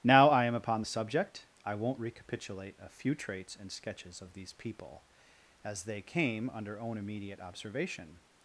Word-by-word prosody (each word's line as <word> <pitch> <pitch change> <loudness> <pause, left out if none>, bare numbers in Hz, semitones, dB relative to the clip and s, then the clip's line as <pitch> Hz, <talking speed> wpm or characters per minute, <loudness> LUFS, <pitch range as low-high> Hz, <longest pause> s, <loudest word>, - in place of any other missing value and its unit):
Now 135 +3 +13
I 125 -4 +8
am 120 0 +2
upon 115 -2 +1
the 110 - -1
subject, 110 0 -1 0.2
I 105 0 -2
won't 120 +4 -1
recapitulate 100 -4 -7
a 95 -1 -15
few 135 +7 -1
traits 95 -10 -7
and 95 -2 -13
sketches 90 +2 -9
of 90 -1 -16
these 95 -1 -12
people, 115 +3 -11 0.6
as 105 -3 -5
they 105 -3 -6
came 130 - +1
under 105 -2 -8
own 115 -1 -5
immediate 100 -1 -8
observation. 90 -1 -6
105 Hz, 170 wpm, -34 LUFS, 100-120 Hz, 0.6 s, Now